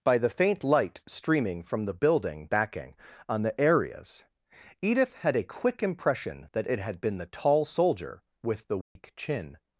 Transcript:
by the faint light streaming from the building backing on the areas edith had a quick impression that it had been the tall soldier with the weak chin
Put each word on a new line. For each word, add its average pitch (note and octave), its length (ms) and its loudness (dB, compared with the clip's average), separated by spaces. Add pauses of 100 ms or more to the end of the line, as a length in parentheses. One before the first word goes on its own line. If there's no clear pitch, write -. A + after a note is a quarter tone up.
by B2+ 140 6
the A#2 120 4
faint F#3+ 360 2
light C3+ 440 2
streaming A2 540 0
from G#2+ 240 -4
the G2 80 -6
building F2 540 0
backing F#2+ 500 -2 (320)
on A2 140 -2
the A2 180 -2
areas C#3+ 640 0 (560)
edith A#3+ 340 0
had D3 220 0
a G#2+ 80 2
quick - 380 -4
impression C3+ 680 -2
that A2 160 -2
it A#2+ 120 0
had F#2+ 200 -8
been G#2 180 -2
the E2+ 80 -8
tall D3 380 2
soldier C#3+ 580 -2 (200)
with A2 260 -4
the G2+ 100 -2
weak - 380 -14
chin E2+ 420 -6 (220)